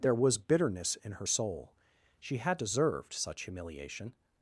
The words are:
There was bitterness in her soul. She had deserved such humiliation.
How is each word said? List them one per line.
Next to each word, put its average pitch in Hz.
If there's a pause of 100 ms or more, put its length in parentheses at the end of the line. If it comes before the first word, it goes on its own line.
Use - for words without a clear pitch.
There 123
was 123
bitterness 107
in 104
her 95
soul. 90 (460)
She 131
had 175
deserved 113
such -
humiliation. 85 (280)